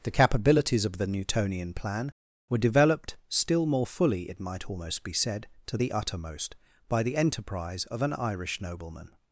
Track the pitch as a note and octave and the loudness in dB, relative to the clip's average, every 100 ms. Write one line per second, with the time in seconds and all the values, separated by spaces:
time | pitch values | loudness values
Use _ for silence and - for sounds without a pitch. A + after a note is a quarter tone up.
0 | - - B2+ A#2+ A2+ D3+ - A#2+ G2+ F2+ | 0 4 6 6 6 4 4 2 0 -2
1 | G2 G2 F#2+ A2+ G2+ F#2 F2 F2 G#2+ G#2 | -2 -2 0 0 0 -2 -6 -6 -6 -4
2 | C3+ - _ _ _ A#2+ A#2 B2 D3+ D#3 | -6 -10 _ _ _ 2 4 6 6 4
3 | - - _ - - E3 D#3+ C3+ A#2+ - | -4 -16 _ 0 2 2 2 0 -2 2
4 | F3 F#2+ F2 F2 F#2 F#2 - F#2 E2 - | 2 2 -6 -10 -8 -8 -8 -8 -4 -4
5 | F#2+ - A#2+ G#2 A#2 - - A2+ B2 G#2+ | -2 0 0 -2 -10 -18 -8 -4 -2 -2
6 | - F2+ D#2+ D2+ - - _ _ _ A#2 | -4 -6 -10 -8 -8 -8 _ _ _ -2
7 | A#2 D3+ D#3+ - - F#2+ E2+ F2+ - A2+ | 0 0 0 0 -6 -8 -6 -8 -8 -4
8 | C#3+ D3 A#2+ F#2+ F2+ - F#2 F2 E2 D#2 | -4 -2 -4 -4 -6 -8 -8 -10 -12 -14
9 | - _ _ | -16 _ _